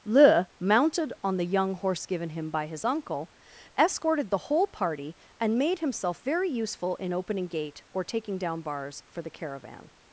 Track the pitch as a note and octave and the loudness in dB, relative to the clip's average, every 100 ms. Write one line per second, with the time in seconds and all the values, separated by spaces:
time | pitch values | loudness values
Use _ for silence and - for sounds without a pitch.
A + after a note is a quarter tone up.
0 | G#3 A#3+ C#4 D#3+ F#3 - F#3 G#3+ D#4 - | 4 8 8 8 2 -4 2 4 4 0
1 | D4+ - G3 F#3 F3 F#3+ F#3+ F#3 F#3+ F3 | -4 -4 -2 -2 0 0 0 -2 -2 -2
2 | - F3 E3 D#3+ D#3+ D#3 D3+ D#3 A3+ D4+ | -4 -4 -4 -6 -4 -4 -4 -4 -2 -2
3 | - C#3+ E3 - - - - - E4+ - | -4 -8 -8 -14 -20 -20 -8 2 2 4
4 | D#4+ D#4 G#3 F#3+ - D4+ G4 - F3+ D3+ | 0 0 2 -2 2 2 2 0 -4 -2
5 | C#3+ - - - A3 A#3 D4+ F#4 D4+ - | -8 -12 -20 -2 0 2 2 0 -2 0
6 | F3+ E3+ C4 E4 F#4+ B3 A3 - F3+ F3+ | -2 -2 -2 0 0 -2 -4 -4 -4 -2
7 | F3+ F3+ F#3 G3 F3+ D#3+ D3+ - - F#3 | -2 -2 -2 -4 -2 -4 -6 -10 -8 -6
8 | F3 A3+ G#3+ F#3+ E3+ E3 D#3 C#3+ C#3 C#3 | -2 -4 -4 -4 -4 -4 -4 -6 -8 -12
9 | - - D#3 - D#3 C#3 - - - - | -12 -10 -10 -8 -8 -8 -12 -16 -18 -20
10 | - | -20